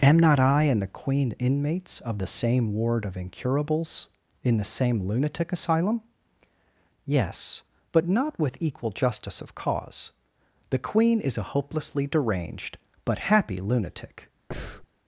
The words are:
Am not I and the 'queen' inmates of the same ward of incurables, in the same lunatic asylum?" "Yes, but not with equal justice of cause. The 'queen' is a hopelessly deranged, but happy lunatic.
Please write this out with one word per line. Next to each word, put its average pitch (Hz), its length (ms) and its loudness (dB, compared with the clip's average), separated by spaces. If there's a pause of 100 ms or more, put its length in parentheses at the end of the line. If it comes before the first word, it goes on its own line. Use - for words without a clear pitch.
Am 143 160 8
not 160 220 6
I 139 240 4
and 127 180 2
the 98 60 -4
'queen' 139 500 -2
inmates 143 600 -2
of 110 180 -4
the 98 80 -2
same 117 480 2
ward 113 320 0
of 92 100 -6
incurables, 147 920 -2 (360)
in 117 140 2
the 104 60 -2
same 120 400 0
lunatic 131 500 -2
asylum?" 180 480 0 (1040)
"Yes, - 560 -2 (300)
but 165 160 2
not 247 320 0
with 143 200 -2
equal 143 300 -4
justice - 520 -2
of 147 120 -14
cause. - 560 -6 (640)
The 127 80 0
'queen' 226 400 2
is - 180 -2
a 104 60 -4
hopelessly 143 640 -4
deranged, 113 720 -2 (260)
but - 140 0
happy 202 380 2
lunatic. 98 760 -4 (760)